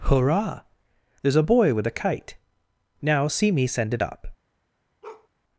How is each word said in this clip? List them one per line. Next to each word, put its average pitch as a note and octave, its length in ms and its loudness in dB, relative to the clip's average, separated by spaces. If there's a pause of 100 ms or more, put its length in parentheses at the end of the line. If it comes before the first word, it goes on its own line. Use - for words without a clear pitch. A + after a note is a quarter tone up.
Hurrah! D3 580 2 (580)
there's C#3 140 0
a D#3 60 4
boy F#3 340 4
with G#2+ 140 -2
a A#2 40 -2
kite. - 440 -6 (680)
Now D3 240 0
see G#3 240 0
me C#3 160 0
send A2+ 280 -4
it - 100 -2
up." - 260 -8 (1300)